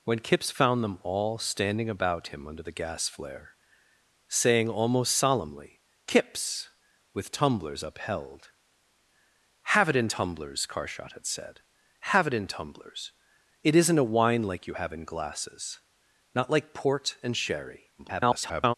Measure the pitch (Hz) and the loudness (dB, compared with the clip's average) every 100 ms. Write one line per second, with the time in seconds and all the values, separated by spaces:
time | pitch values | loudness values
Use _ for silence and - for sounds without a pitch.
0 | - 113 - 175 - - 131 123 110 - | 0 -2 2 0 0 4 4 4 0 -4
1 | - 98 107 113 - - 101 104 113 98 | -2 0 0 -2 -6 -2 0 0 -2 0
2 | 90 85 - 73 73 78 82 80 82 78 | 0 -2 -6 -12 -12 -10 -10 -8 -8 -4
3 | - - 71 67 78 _ _ _ _ _ | -6 -6 -12 -12 -18 _ _ _ _ _
4 | _ _ _ - 123 117 113 101 117 127 | _ _ _ 2 4 4 2 0 2 2
5 | 123 - 135 131 76 71 71 _ _ _ | 2 2 4 2 -2 -10 -16 _ _ _
6 | - 247 - - - - - _ _ _ | 2 2 2 -8 -6 -8 -12 _ _ _
7 | _ 104 - - 143 113 78 71 78 - | _ -8 -8 0 2 2 -4 -8 -10 -10
8 | - 92 69 71 - _ _ _ _ _ | -6 -6 -8 -16 -20 _ _ _ _ _
9 | _ _ _ _ _ _ - 208 175 131 | _ _ _ _ _ _ 0 2 4 2
10 | 110 - 92 80 73 69 - - 73 - | 0 -2 -4 -4 -8 -6 -6 -6 -8 -10
11 | 76 - - - - - _ _ _ _ | -14 -12 -8 -8 -10 -18 _ _ _ _
12 | - 196 151 120 95 - 78 - - - | 2 2 4 0 -2 -8 -10 -12 -16 -14
13 | - _ _ _ _ _ 151 160 170 160 | -14 _ _ _ _ _ 6 6 8 6
14 | 120 113 113 117 104 90 - 78 85 80 | 4 6 6 4 0 -4 -6 -6 -6 -6
15 | 80 82 76 - - - - - _ _ | -8 -6 -6 -6 -10 -10 -14 -14 _ _
16 | _ _ _ 123 127 151 - - 143 139 | _ _ _ -4 2 0 0 -2 0 0
17 | - - 123 117 - 78 65 - _ _ | -4 -6 -4 -4 -2 -4 -6 -16 _ _
18 | - 95 120 120 - 82 123 | -8 2 2 2 -2 0 2